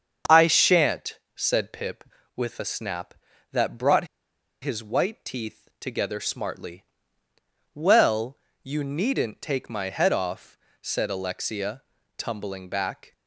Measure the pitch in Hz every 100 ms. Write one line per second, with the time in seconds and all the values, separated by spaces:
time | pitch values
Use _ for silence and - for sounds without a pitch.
0 | _ _ - 160 165 - - 175 135 85
1 | - - _ - - 117 101 - 98 92
2 | - _ _ - 120 - 104 - 104 87
3 | 90 - _ _ _ 127 110 117 131 165
4 | 175 _ _ _ _ _ 143 110 107 120
5 | 190 214 - 127 110 _ _ _ 135 117
6 | 98 107 - 127 101 - 95 87 _ _
7 | _ _ _ _ _ _ _ 151 165 226
8 | 143 110 120 - _ _ 135 147 139 147
9 | 233 202 113 - - 135 - 110 95 107
10 | 180 117 90 95 - _ _ _ - -
11 | 104 95 92 92 - 107 98 131 _ _
12 | _ - - 107 101 95 92 98 95 131
13 | - _